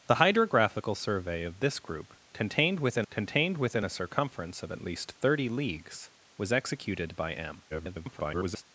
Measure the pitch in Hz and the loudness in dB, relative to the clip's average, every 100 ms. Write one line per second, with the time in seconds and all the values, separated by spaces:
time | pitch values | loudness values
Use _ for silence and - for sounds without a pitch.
0 | - 117 170 214 226 123 107 - 113 101 | 4 6 8 6 6 6 6 2 -2 -2
1 | - 101 87 85 85 90 139 - - 78 | 0 0 0 -4 -4 0 -2 -2 -8 -8
2 | - - - - 107 - 160 190 131 117 | -8 -18 -20 -4 0 2 2 2 0 0
3 | 107 - 101 139 170 175 123 113 95 - | -2 -2 0 2 2 0 0 0 -2 -4
4 | 90 - 143 - 87 - 82 - 92 85 | -2 -2 -2 -4 -8 -8 -8 -6 -6 -6
5 | - - 131 151 123 120 139 78 - - | -8 0 2 2 0 -2 -4 -6 -10 -16
6 | - - - - 101 123 - 143 - 90 | -18 -20 -20 -6 0 0 0 -6 -4 -4
7 | 82 - 80 78 80 76 - 80 80 90 | -4 -4 -4 -4 -8 -10 -8 -8 -6 -8
8 | 87 - 76 85 92 107 - | -10 -6 -4 -2 -4 -6 -12